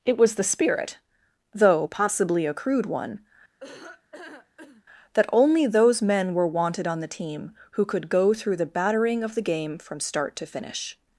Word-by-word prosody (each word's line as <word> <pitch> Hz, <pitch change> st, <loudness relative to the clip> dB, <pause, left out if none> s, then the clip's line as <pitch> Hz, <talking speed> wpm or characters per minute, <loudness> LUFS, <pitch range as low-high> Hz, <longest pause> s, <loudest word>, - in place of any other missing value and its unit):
"It 250 Hz, -1 st, +1 dB
was 230 Hz, -1 st, +6 dB
the 200 Hz, -3 st, -2 dB
spirit, 350 Hz, -, 0 dB, 0.6 s
though 200 Hz, -6 st, +5 dB
possibly 195 Hz, -2 st, 0 dB
a 150 Hz, -, -2 dB
crude 265 Hz, -, -1 dB
one, 210 Hz, -1 st, -7 dB, 2.0 s
that 210 Hz, -1 st, +3 dB
only 290 Hz, +7 st, +5 dB
those 230 Hz, +1 st, +4 dB
men 195 Hz, -3 st, +1 dB
were 175 Hz, 0 st, +2 dB
wanted 170 Hz, +2 st, -2 dB
on 165 Hz, -1 st, -3 dB
the 160 Hz, -, -8 dB
team 155 Hz, +5 st, -10 dB, 0.2 s
who 205 Hz, -2 st, 0 dB
could 180 Hz, -6 st, -5 dB
go 190 Hz, +3 st, +4 dB
through 210 Hz, -3 st, -3 dB
the 170 Hz, -1 st, -2 dB
battering 220 Hz, +8 st, 0 dB
of 220 Hz, 0 st, -6 dB
the 230 Hz, -, -2 dB
game 160 Hz, -4 st, -4 dB
from 150 Hz, -3 st, -13 dB
start 140 Hz, -, -3 dB
to -, -, -8 dB
finish. -, -, -9 dB
200 Hz, 165 wpm, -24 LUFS, 170-220 Hz, 2.0 s, was